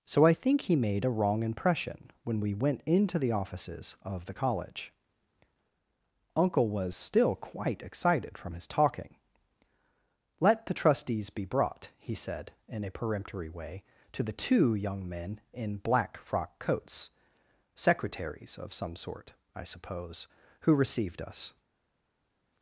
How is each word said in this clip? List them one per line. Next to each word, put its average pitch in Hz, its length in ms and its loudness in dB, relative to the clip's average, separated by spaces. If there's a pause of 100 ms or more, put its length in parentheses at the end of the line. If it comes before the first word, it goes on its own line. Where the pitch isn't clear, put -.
So 147 200 6
I 165 80 8
think 262 280 2
he 180 140 2
made 104 300 2
a 131 40 2
wrong 107 340 2
impression - 680 -2 (120)
when 113 160 -2
we 104 140 0
went 127 320 0
into 185 340 2
the 131 120 2
offices 95 720 -6
of 92 220 -6
the - 80 -10
college. 104 640 -4 (1400)
Uncle 156 340 4
was 95 260 0
still 190 400 2
quite - 480 -6
excited - 540 0
from 170 160 -8
his 87 120 -8
talking. - 520 0 (1200)
"Let 220 280 4
the - 60 -2
trustees 120 560 2
be 104 140 -6
brought," 113 540 -2
he - 180 -8
said - 380 -8 (160)
in 104 160 -6
a 95 60 -6
peremptory 101 580 -4
way 82 340 -10 (300)
to 131 100 -4
the 107 100 -2
two 165 400 2
young 98 340 -4
men 87 340 -8 (100)
in 104 260 -6
black 113 400 0
frock - 420 -4
coats, - 500 -4 (680)
secretaries - 840 -2
of - 160 -10
some 85 220 -6
sort, - 380 -10 (200)
I - 120 -10
suppose, 87 640 -8 (300)
who 160 160 6
received 113 440 0
us. - 340 -8 (1080)